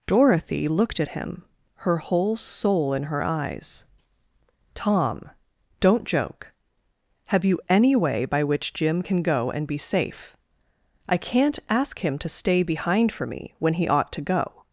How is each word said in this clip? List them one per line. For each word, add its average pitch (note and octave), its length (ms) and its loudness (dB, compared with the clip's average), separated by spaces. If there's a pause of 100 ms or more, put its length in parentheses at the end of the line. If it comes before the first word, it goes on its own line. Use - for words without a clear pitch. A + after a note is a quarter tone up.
Dorothy F3+ 600 2
looked E3 320 0
at D3+ 100 -2
him, - 360 -8 (300)
her E3+ 220 0
whole F#3 380 0
soul F3 580 0
in C3+ 100 -2
her D3 200 -4
eyes. D3 640 -6 (880)
"Tom, E3 540 0 (500)
don't - 240 4
joke. - 500 -4 (720)
Have F#3+ 200 0
you F#3+ 140 4 (100)
any A#3 260 4
way C3 300 0
by C#3+ 180 0
which D3 300 -2
Jim D#3+ 280 0
can F3+ 220 0
go C3 280 0
and D3+ 160 -4
be C#3+ 100 -4
safe? - 580 -4 (720)
I F3+ 100 2
can't C#4+ 420 0 (100)
ask B3+ 300 -2
him C#3+ 200 -2
to D#3+ 100 -6
stay F3+ 340 0
behind F3 500 0
for B2+ 140 -6
me, - 320 -10
when D#3+ 160 2
he F3 120 0
ought - 260 0
to D#3 80 -6
go." - 520 -4